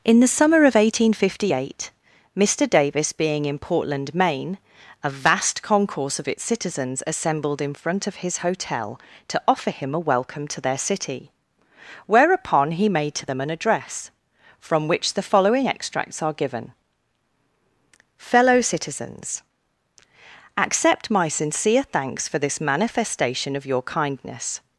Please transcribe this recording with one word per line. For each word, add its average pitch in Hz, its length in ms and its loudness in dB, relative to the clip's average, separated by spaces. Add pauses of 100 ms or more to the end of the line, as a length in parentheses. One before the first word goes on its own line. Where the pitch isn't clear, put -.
In 233 160 6
the 254 80 8
summer 311 380 6
of 262 100 6
eighteen 220 380 4
fifty 196 360 0
eight, 139 420 -4 (440)
Mister 202 320 2
Davis 151 460 2
being 151 320 -2
in 143 140 -2
Portland, 143 560 -2
Maine, 165 440 -2 (460)
a 147 60 -2
vast 139 520 0
concourse 196 560 -2
of 151 80 -8
its - 160 -4
citizens 139 640 -4
assembled 151 540 -4
in 143 140 -4
front 185 340 -4
of - 160 -8
his 180 140 -4
hotel 135 600 -4 (300)
to - 180 -4
offer 254 240 0
him 139 240 -6
a 165 60 -2
welcome 147 480 -2
to - 140 -10
their 131 160 -2
city, 143 540 -6 (720)
whereupon 220 680 4
he 190 160 2
made 151 280 0
to - 100 -8
them 131 160 -4
an 147 80 -4
address, - 600 -2 (480)
from 156 300 0
which - 240 0
the - 160 -6
following 214 400 4
extracts - 540 -6
are 160 100 -2
given: 123 400 -6 (1400)
Fellow 247 460 4
Citizens: - 800 -6 (1120)
Accept - 540 0
my 185 180 2
sincere 185 540 0
thanks 139 440 -6
for - 120 -6
this 143 200 -2
manifestation 147 960 -2
of 139 120 -6
your 127 160 0
kindness. 139 800 -6 (160)